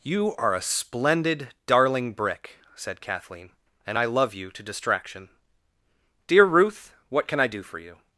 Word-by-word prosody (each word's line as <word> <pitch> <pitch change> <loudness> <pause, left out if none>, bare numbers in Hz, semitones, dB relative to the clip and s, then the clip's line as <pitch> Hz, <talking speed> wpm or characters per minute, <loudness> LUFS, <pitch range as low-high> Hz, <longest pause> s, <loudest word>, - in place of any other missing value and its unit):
"You 205 +8 -2
are - - +1
a 90 - -4
splendid, 150 - -1
darling 130 -2 +3
brick," - - -6 0.2
said - - -10
Kathleen, 90 +1 -10 0.3
"and 105 +3 -3
I 120 - +3
love 125 0 0
you 95 -1 -12
to - - -15
distraction. 95 0 -4 1.0
Dear 205 - +9
Ruth, 190 +3 +2 0.2
what 150 +3 -1
can 150 -2 -3
I 135 - +5
do 105 -4 -10
for 80 - -13
you?" 85 +1 -20
125 Hz, 160 wpm, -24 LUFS, 95-155 Hz, 1.0 s, Dear